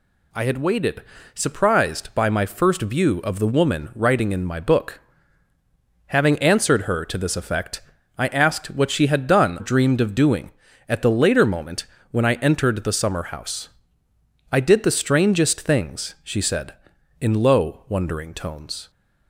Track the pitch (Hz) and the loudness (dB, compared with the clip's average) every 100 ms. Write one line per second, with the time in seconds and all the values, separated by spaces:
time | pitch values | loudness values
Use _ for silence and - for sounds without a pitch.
0 | _ _ _ - 120 131 160 226 127 - | _ _ _ -4 -4 -2 -2 0 -2 -4
1 | - - - - 139 - 202 214 92 80 | -18 -20 -20 -6 -6 0 2 4 2 -4
2 | - - 110 107 101 - 180 180 107 131 | -6 0 2 2 -2 2 2 2 -2 0
3 | 180 87 104 95 107 135 170 80 73 - | 0 0 -4 -2 0 2 2 -2 -6 -2
4 | 117 127 107 95 90 82 87 160 - - | 0 0 0 -2 -4 -6 0 0 0 -18
5 | _ _ _ _ _ _ _ _ _ _ | _ _ _ _ _ _ _ _ _ _
6 | _ 139 151 143 147 208 - 120 92 85 | _ 0 2 2 2 2 2 0 0 -4
7 | 80 95 90 90 - 82 - - - _ | -4 -6 -4 -6 -4 -6 -6 -14 -16 _
8 | _ - 127 139 156 - - 143 139 - | _ -6 -4 2 0 0 -10 -2 -2 2
9 | 143 147 131 190 117 85 98 127 131 123 | 2 2 4 4 4 -2 0 2 4 2
10 | 113 101 147 98 - _ _ _ - 113 | 0 2 2 2 -4 _ _ _ -6 0
11 | 120 113 165 254 143 85 78 85 - _ | 2 4 4 4 2 0 -6 -12 -14 _
12 | _ 117 117 120 143 156 131 107 107 - | _ 0 0 2 0 2 0 0 -4 -2
13 | 107 92 - 69 - - - _ _ _ | -2 -4 -8 -12 -10 -12 -14 _ _ _
14 | _ _ _ _ _ 131 135 214 - - | _ _ _ _ _ -2 4 4 4 -2
15 | - 143 202 180 156 - - 139 78 64 | 0 2 2 2 0 -2 0 0 -2 -10
16 | - - - 107 - 85 69 - _ _ | -14 -16 -8 -6 -4 -6 -8 -18 _ _
17 | _ _ 113 110 123 131 78 - _ 98 | _ _ -2 2 4 4 2 -8 _ -4
18 | 87 78 80 82 87 76 76 - - _ | -2 -6 -8 -10 -10 -12 -14 -16 -16 _
19 | _ _ | _ _